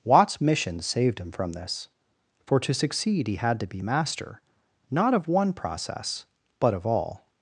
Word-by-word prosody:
Watt's 200 -3 +7
mission 145 - +1
saved 120 +8 +1
him 85 -2 -10
from 90 -2 -5
this, 90 +1 -6 0.6
for 135 - +4
to 130 +3 0
succeed 155 - 0
he 105 - -1
had 115 +3 0
to 105 - -3
be 95 +1 -10
master, 145 +9 -2 0.5
not 250 - +3
of 190 -9 +2
one 190 +2 +3
process, - - -5 0.3
but - - +4
of 95 +1 -7
all. 115 -6 -2
125 Hz, 170 wpm, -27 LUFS, 95-155 Hz, 0.6 s, Watt's